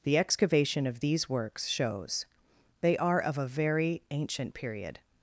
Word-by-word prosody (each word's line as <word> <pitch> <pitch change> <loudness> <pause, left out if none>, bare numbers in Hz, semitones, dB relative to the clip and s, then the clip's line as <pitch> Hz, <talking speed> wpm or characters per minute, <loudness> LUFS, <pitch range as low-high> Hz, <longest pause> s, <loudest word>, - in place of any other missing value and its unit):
The 145 +1 +3
excavation 155 -6 +3
of 120 -2 -6
these 155 +2 +1
works 120 -5 -3
shows, - - -1 0.6
they 170 0 +4
are 175 +2 +3
of 150 -3 -2
a 140 -2 -2
very 155 +4 0
ancient 145 -3 -4
period. 110 -7 -8
150 Hz, 150 wpm, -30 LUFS, 130-165 Hz, 0.6 s, they